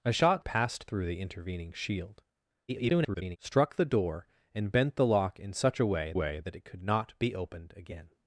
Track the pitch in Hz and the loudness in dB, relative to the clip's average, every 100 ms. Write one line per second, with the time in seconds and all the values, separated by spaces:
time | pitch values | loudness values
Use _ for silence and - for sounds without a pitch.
0 | 123 113 165 185 - 113 120 - - 104 | 0 4 4 4 0 0 0 -4 -6 -2
1 | 87 87 95 - 85 90 85 - - 98 | -2 -4 -6 -8 -8 -6 -8 -8 -4 -4
2 | 90 - _ _ _ _ - 131 120 175 | -4 -16 _ _ _ _ -8 -2 2 2
3 | 151 92 92 87 - 139 147 - 160 117 | 2 -2 -6 -8 0 2 2 2 2 2
4 | 90 80 - _ _ 107 104 123 143 - | 2 -4 -10 _ _ -4 2 2 2 2
5 | 127 104 95 - 101 98 131 - 110 87 | 4 4 2 -6 -12 0 0 2 0 2
6 | 78 85 78 76 80 - - 92 95 110 | 0 0 0 -4 -8 -12 -16 -10 -2 0
7 | 113 _ 120 95 90 92 82 90 90 85 | -2 _ -2 -2 -8 -10 -14 -18 -14 -14
8 | 82 _ | -16 _